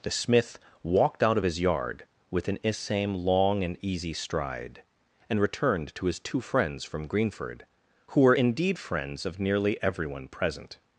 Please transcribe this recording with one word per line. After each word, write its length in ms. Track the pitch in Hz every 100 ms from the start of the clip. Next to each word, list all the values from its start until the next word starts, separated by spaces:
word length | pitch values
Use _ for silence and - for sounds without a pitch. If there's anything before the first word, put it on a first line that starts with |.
The 80 | 101
smith 460 | - - 117 - - - _
walked 380 | 82 90 143 -
out 160 | 110 110
of 60 |
his 180 | 92 82
yard 460 | 90 78 62 - - _ _
with 160 | 90 -
an 120 | 98 110
same 420 | 107 - 101 101
long 500 | 95 90 92 98 101
and 140 | 87 87
easy 320 | 98 90 82
stride, 680 | 78 - 82 69 64 62 - _ _ _ _ _
and 120 | 110
returned 520 | 101 - 143 92 76 -
to 100 | 92
his 140 | -
two 220 | - 135
friends 420 | - 131 85 69
from 240 | - 78 78
Greenford, 580 | 101 110 - 64 62 - _ _ _ _
who 140 | -
were 140 | 131
indeed 440 | 127 123 110 185 185
friends 480 | - 82 69 80
of 140 | 95 90
nearly 420 | 98 101 101 -
everyone 460 | 98 90 76 69 65
present. 500 | - 87 71 - - _